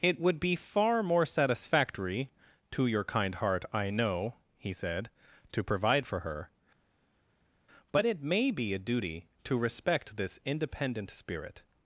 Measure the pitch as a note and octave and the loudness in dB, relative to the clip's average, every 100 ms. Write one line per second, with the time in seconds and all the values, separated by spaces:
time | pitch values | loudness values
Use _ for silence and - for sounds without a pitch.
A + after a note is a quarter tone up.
0 | F3 F3+ E3+ D#3+ F3+ F3 - G#3 A3 A#3 | 2 2 2 2 0 -2 0 2 4 2
1 | F#3+ E3+ D#3 - C3+ A#2+ - - C3 - | 4 4 4 2 2 2 2 2 2 -2
2 | F#2 G2+ C3+ _ - _ _ - B2+ G#2+ | -4 -2 -6 _ -20 _ _ 0 2 2
3 | G2 A2+ G2 F#2 G#2+ F#2 - G#2+ G2+ G#2 | 2 0 0 0 0 0 -2 -4 -2 0
4 | A2+ F2+ A2 - _ _ G2+ F#2 F2+ E2+ | 0 0 -4 -8 _ _ -8 -6 -4 -4
5 | A2+ _ - - - - F#2+ G2 G#2+ C#3 | -6 _ -20 -20 -6 -4 0 2 2 2
6 | C3 F#2 E2 D2+ - _ _ _ _ _ | 0 -6 -4 -8 -10 _ _ _ _ _
7 | _ _ _ _ _ _ _ - _ C#3+ | _ _ _ _ _ _ _ -20 _ 2
8 | A3+ F#3 C#3+ F#3+ C4+ E3 A2 F#2+ G2 A#2+ | 2 0 0 2 2 0 -2 -2 0 0
9 | F#2 D#2+ - _ - B2+ A#2 - - E3 | -2 -8 -12 _ -2 0 2 0 0 0
10 | - G#2 F#2+ - - D3+ D3+ - C3+ A2 | -2 -6 -6 -4 -4 -2 -4 -2 -2 -2
11 | G2 - - E2+ C#2+ - _ _ | -6 -12 -8 -6 -8 -14 _ _